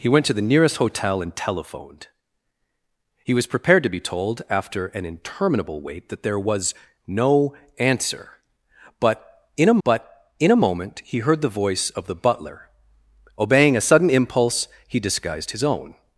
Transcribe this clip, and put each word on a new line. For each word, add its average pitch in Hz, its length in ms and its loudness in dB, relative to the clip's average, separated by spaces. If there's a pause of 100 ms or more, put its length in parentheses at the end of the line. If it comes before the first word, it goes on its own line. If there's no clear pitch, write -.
He 123 80 0
went 147 160 4
to 139 80 0
the 107 80 -2
nearest 143 360 2
hotel 101 440 -2
and 85 140 -8
telephoned. 76 720 -8 (1160)
He 127 100 0
was 120 140 0
prepared 170 340 2
to 127 60 -2
be 90 100 -4
told, 98 500 -6
after 98 380 -4
an 95 180 -8
interminable 85 760 -4
wait, 73 280 -12
that - 140 -12
there 104 160 -2
was 98 340 -2 (360)
"no 135 480 0 (240)
answer"; - 540 -2 (680)
but - 560 -2
in 156 120 4
a 233 160 4
but - 540 -2
in 170 120 4
a 233 140 4
moment 92 400 -4
he - 160 -6
heard 151 220 0
the 107 180 -4
voice 98 300 -2
of - 180 -10
the 92 80 -8
butler. 80 540 -4 (680)
Obeying 131 380 4
a 107 60 0
sudden 160 280 4
impulse 127 600 0 (180)
he 123 140 -4
disguised 87 500 -6
his 113 140 -6
own. 80 300 -4 (220)